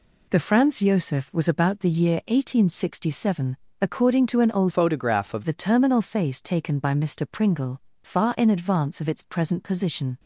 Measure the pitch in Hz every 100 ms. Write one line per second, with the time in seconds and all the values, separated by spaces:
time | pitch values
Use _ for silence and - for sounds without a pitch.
0 | _ _ _ 180 - 214 285 - 196 196
1 | - 143 - 170 160 151 170 202 180 165
2 | 170 165 - 247 - 247 185 - 175 -
3 | 160 - 208 175 131 127 - _ 196 -
4 | 247 254 254 240 226 196 185 - 170 147
5 | 120 104 98 110 117 151 185 240 262 247
6 | - 220 156 127 - 175 - 143 143 143
7 | 151 - 143 - 214 156 127 131 - _
8 | - 180 226 247 226 185 175 180 143 -
9 | 156 156 - - 160 175 - 185 190 -
10 | 131 127